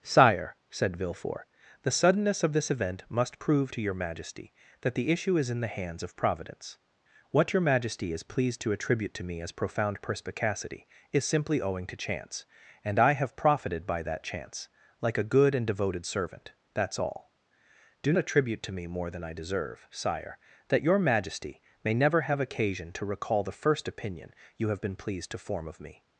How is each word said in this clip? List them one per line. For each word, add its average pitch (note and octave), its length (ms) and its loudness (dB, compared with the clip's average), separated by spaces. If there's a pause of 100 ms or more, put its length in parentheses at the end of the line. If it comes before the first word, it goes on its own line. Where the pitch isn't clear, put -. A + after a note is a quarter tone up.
"Sire," G#2+ 520 6 (160)
said F#2 260 -2
Villefort, - 500 -6 (360)
"the B2+ 80 2
suddenness G3 500 4
of D#3 120 2
this D3+ 180 0
event F#2+ 360 -2
must A#2+ 300 0
prove C#3 340 2
to A#2+ 100 -6
your G2 140 0
majesty E2 580 -8 (300)
that A#2+ 120 0
the B2+ 160 0
issue E3+ 260 2
is B2+ 140 0
in A#2+ 80 -2
the A#2 80 -2
hands F2 380 -6
of - 100 -12
Providence; - 640 -4 (520)
what D3+ 220 4
your F#3+ 60 2
majesty A#2+ 540 0
is D#2+ 100 -6
pleased B2+ 380 -2
to A2 100 0
attribute G#2+ 440 0
to F#2 100 -8
me F2 160 -6
as E2+ 100 -8
profound G#2 500 -2
perspicacity - 840 -6 (240)
is C#3 140 0
simply D3+ 360 0
owing F#2 260 -2
to - 100 -12
chance, - 500 -8 (380)
and G#2 120 0
I A#2+ 180 8
have C3 200 -2
profited F#2 500 2
by E2+ 180 -2
that D#2+ 200 -4
chance, - 460 -10 (320)
like A#2 180 0
a G#2+ 100 -2
good C3+ 240 6
and A#2+ 140 0
devoted G2 380 -2
servant, - 480 -6 (220)
that's G2+ 220 -2
all. - 360 -6 (680)
Do C#3+ 160 2
attribute C3+ 460 2
to G2+ 80 -8
me F2+ 160 -6
more F2 240 -4
than F2 120 -8
I E2 100 -8
deserve, E2 580 -4
sire, - 480 -6 (300)
that - 140 2
your F3+ 140 4
majesty G#2+ 640 0 (220)
may A2+ 100 2
never D3+ 280 4
have C#3 180 -2
occasion F#2+ 540 -2
to - 120 -6
recall G2+ 380 -2
the F#2+ 80 -6
first - 360 0
opinion - 460 -8 (240)
you A2 120 0
have G2+ 120 -2
been F#2+ 140 -4
pleased F#2+ 340 -8
to - 80 -8
form E2+ 300 -6
of D#2 120 -14
me." - 240 -16 (160)